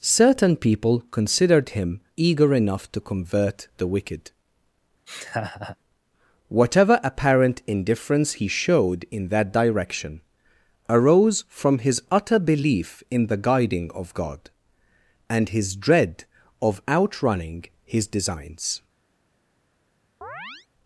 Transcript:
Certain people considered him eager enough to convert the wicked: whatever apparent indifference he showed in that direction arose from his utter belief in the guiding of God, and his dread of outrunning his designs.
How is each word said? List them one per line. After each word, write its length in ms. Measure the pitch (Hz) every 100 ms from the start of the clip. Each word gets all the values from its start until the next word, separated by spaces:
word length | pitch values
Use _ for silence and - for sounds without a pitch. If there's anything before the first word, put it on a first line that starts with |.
Certain 540 | - - 240 269 190 156
people 440 | 113 107 113 120 -
considered 580 | - 107 - 180 160 131
him 320 | 107 90 90 _ -
eager 380 | 170 151 147
enough 360 | 135 104 98 -
to 80 | 104
convert 680 | - 98 87 101 101 - - -
the 100 | 90
wicked: 440 | 98 - 82 - _ _ _ _ _ _ _ - - - - 92 - 101 101 _ _ _ _ _ _ _
whatever 520 | 107 123 185 196 233
apparent 600 | 135 - 139 131 127 123 -
indifference 680 | 104 92 117 - 147 147
he 140 | - 98
showed 600 | - - 170 92 90 -
in 180 | 110 92
that 220 | 107 104
direction 720 | 113 117 104 90 - 78 80 _ _ _ _ _ _ -
arose 580 | 117 131 180 220 208 -
from 300 | - 143 139
his 240 | 131 117 _
utter 280 | 196 - 220
belief 640 | 160 151 147 101 82 - -
in 160 | 127
the 120 | 110 104
guiding 540 | 117 131 113 90 85
of 180 | 95 90
God, 380 | - 80 69 - _ _ _ _ _ _ _ _
and 180 | 113 107
his 260 | 110 98
dread 500 | 98 131 165 98 82 - _ _ _
of 200 | 113 101 -
outrunning 760 | 151 202 - 127 98 80 85 - _
his 240 | _ 113 107
designs. 720 | 104 95 82 73 82 - - _ _ _ _ _ _ _ _ _ _ _ _ _ _ 453 659 906 - _ _